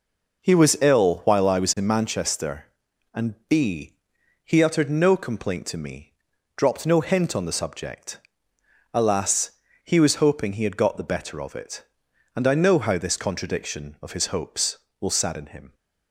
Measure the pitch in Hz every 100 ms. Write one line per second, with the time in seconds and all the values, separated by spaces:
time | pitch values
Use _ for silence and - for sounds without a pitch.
0 | _ _ _ _ - 180 151 - 143 131
1 | 92 85 - 104 95 92 92 - 101 110
2 | 110 101 85 - 80 71 _ _ _ _
3 | _ - 117 101 _ 156 120 82 71 _
4 | _ _ _ _ _ 160 160 160 139 151
5 | 180 185 - 107 - 90 - 85 71 67
6 | 73 _ _ _ _ - 139 - 156 165
7 | - 190 175 107 87 - 78 - 69 -
8 | - - _ _ _ _ _ _ _ 117
9 | 110 98 95 - - _ _ _ - 170
10 | 147 - 151 147 104 101 107 95 104 -
11 | 85 87 - 76 69 - - - _ _
12 | _ _ _ - 127 143 185 170 113 92
13 | 90 - 104 90 87 92 - 76 73 76
14 | - 90 - 92 73 - - - _ _
15 | 95 - 87 78 73 - - _ _ _
16 | _